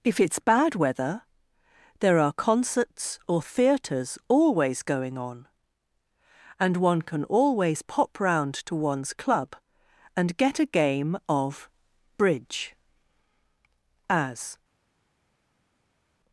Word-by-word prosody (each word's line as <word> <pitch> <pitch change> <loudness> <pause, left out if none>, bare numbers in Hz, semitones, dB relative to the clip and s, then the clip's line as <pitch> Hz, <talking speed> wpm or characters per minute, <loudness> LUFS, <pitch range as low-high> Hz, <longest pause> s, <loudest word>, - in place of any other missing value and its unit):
If 235 -3 +1
it's 190 -6 +3
bad 280 +8 +4
weather, 140 - -1 0.8
there 190 -5 +5
are 145 -2 +3
concerts 240 +4 0
or 175 -2 +1
theatres 200 - 0
always 240 - +3
going 130 -3 -4
on, 125 0 -10 1.1
and 185 -1 +2
one 175 -2 +2
can 155 -2 -5
always 200 - +2
pop 285 -6 -2
round 155 -7 +1
to 170 - -4
one's 140 -3 -3
club - - -2 0.6
and 175 -1 -1
get 275 +4 +2
a 305 - +3
game 150 - +1
of 140 -2 -2 0.5
Bridge." - - -1 1.3
As 125 -3 -2
170 Hz, 105 wpm, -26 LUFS, 140-230 Hz, 1.3 s, there